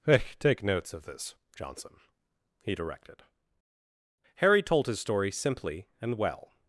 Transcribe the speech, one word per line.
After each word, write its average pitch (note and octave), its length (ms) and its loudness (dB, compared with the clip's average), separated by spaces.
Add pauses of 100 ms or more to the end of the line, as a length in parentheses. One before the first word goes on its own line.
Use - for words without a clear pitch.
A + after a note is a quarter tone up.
hey C#3+ 180 6 (160)
"Take - 240 2
notes G2 300 0
of D#2+ 120 -14
this, - 320 -14 (200)
Johnson," - 400 -14 (680)
he G#2 100 -4
directed. E2 500 -10 (1120)
Harry G3+ 280 4
told D3+ 240 2
his A2 120 -4
story G2 320 0
simply F#2 560 -4 (140)
and A#2 160 -4
well. F#2 340 -4 (160)